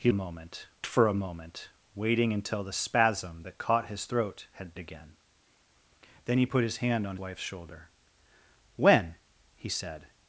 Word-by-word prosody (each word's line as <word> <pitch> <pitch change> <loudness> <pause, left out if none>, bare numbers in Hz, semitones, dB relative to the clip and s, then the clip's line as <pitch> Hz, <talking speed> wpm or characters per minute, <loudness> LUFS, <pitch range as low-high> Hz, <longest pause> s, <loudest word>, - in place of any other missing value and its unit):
He 120 - +5
moment 85 -5 -6 0.2
for 115 - +4
a 105 - +1
moment, 85 -4 -7 0.3
waiting 115 +2 +2
until 100 0 -4
the 95 - -10
spasm 95 -9 +1
that 95 +1 -14
caught 115 0 +1
his 105 -1 -6
throat 115 -5 -3
had 90 -3 -14
again. 80 -2 -14 1.1
Then 120 +1 +1
he 130 - +5
put 125 -1 +2
his 115 0 -3
hand 120 -4 0
on 95 -1 -7
wife's 95 0 -9
shoulder. 85 -2 -11 0.8
"When?" 85 0 +6 0.4
he - - -10
said. - - -5
100 Hz, 150 wpm, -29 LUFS, 85-115 Hz, 1.1 s, When